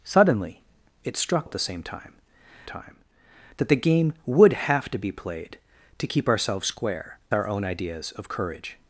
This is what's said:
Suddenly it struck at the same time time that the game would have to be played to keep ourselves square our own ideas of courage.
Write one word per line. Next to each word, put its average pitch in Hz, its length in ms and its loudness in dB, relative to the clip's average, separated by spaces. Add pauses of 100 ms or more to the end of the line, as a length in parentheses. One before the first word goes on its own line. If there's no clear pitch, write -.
Suddenly 117 580 4 (420)
it - 140 -8
struck - 320 -2
at - 80 -16
the - 80 -8
same 87 240 -6
time - 300 -14 (520)
time - 320 -16 (600)
that 127 120 -2
the 147 60 6
game 160 380 4 (120)
would 160 280 8
have 143 380 -2
to 117 80 -4
be 98 120 -4
played - 480 -10 (400)
to 139 80 -4
keep 135 220 0
ourselves 101 380 0
square - 520 -6 (140)
our 104 140 0
own 101 160 -2
ideas 87 500 -6
of - 160 -12
courage. - 480 -6 (120)